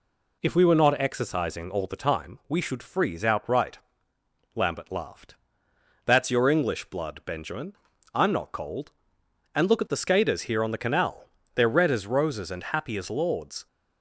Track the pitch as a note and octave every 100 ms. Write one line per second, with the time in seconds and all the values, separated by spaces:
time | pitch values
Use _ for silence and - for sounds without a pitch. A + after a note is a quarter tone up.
0 | _ _ _ _ D#3 E3+ F3 D#3 D3+ C3+
1 | C3+ - A#2 F2+ E2+ E2+ F2 G2 F#2+ -
2 | C#3 G#2+ - - _ E3+ - B2 - F#3+
3 | C#3+ E2 A2 G#2+ - B2 D#2 - _ _
4 | _ _ _ _ _ A2+ F2+ E2 - F#2
5 | D#2+ - - - _ _ _ _ _ _
6 | - B2+ - A#2+ B2+ D#3 A#2 E2 - F2+
7 | D#2 D2+ - E2 D#2 F#2 F3 - _ _
8 | _ A#2+ F#3+ C#3+ D2 - D2+ G2+ - _
9 | _ _ _ _ _ D3 F#3 A3 G#3+ C3+
10 | - F#3+ D#3 F#2 - A2 A2 A2 A#2 D3+
11 | D3 - - _ _ - A#2 C3+ F3 A#2+
12 | F#2+ C3 D#3 A2+ E2+ F2+ - B2+ - G#2
13 | F2+ A#2 F3 G2 D2 - - _ _ _